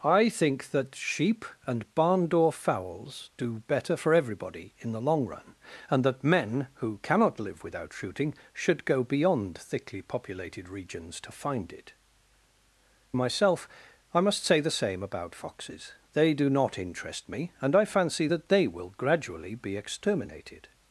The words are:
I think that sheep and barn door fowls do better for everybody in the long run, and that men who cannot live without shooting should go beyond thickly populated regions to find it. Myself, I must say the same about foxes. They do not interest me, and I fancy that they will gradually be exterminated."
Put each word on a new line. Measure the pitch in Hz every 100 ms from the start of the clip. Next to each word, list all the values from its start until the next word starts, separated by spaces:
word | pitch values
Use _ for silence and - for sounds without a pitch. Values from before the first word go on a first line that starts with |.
I | 151 190 233
think | - 156 135 -
that | 143 131
sheep | - - - 170 226 - - -
and | 117 -
barn | - 165 185 170
door | 170 160
fowls | - - 113 90 87 135 - - -
do | 120 113 -
better | 139 -
for | 170 156
everybody | 165 131 101 92 82 95 _
in | 120
the | 110
long | 131 160 107
run, | - - - - - -
and | 135
that | 131 127
men | 143 175 107 127 135
who | - 117 104
cannot | - 180 214 -
live | 98 85
without | - 90 85
shooting | - 98 90 151 - -
should | - - 160
go | - 135
beyond | 123 139 170 147 98
thickly | 78 - 139 - 95
populated | - 127 - 92 87 - 90
regions | 98 87 - 82 -
to | -
find | - 143 131 87
it. | - - _ _ _ _ _ _ _ _ _ _ _ _
Myself, | 123 123 - 202 165 - - - _ _
I | 175
must | 196 -
say | - 165
the | 151
same | - 107 92
about | 95 92 87
foxes. | - - - - - - - _
They | 151 160
do | 143 143
not | 135 120 -
interest | 90 85 80 - -
me, | 98 170 _
and | 135 185
I |
fancy | 214 196 170 -
that | 156 165 -
they | 196 131
will | 85 90 -
gradually | 127 165 - 80 85
be | 117 101 101
exterminated." | - - 202 190 98 76 - - - _ _